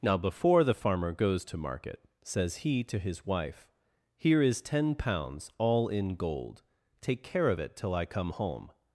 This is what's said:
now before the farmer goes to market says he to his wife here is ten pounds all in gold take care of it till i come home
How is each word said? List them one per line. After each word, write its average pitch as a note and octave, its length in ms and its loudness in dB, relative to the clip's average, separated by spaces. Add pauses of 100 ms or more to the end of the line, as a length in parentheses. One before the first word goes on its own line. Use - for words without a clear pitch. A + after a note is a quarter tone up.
now G2 160 4
before E3 460 4
the B2+ 100 4
farmer F2+ 380 0
goes F#2+ 340 0
to - 120 -8
market C2+ 420 -8 (240)
says F2 340 -2
he C3+ 280 -2
to A#2 140 -6
his E2+ 260 -6
wife E2+ 440 -4 (480)
here D#3+ 240 4
is B2+ 200 2
ten D3+ 340 0
pounds D2+ 640 -4
all A#2 300 2
in G2 280 0
gold C2+ 460 -4 (380)
take B2+ 220 -4
care E3+ 280 0
of E2+ 100 0
it D#2 180 -6
till F#2+ 180 -2
i E2+ 120 0
come F2+ 240 -2
home D#2 440 -4 (240)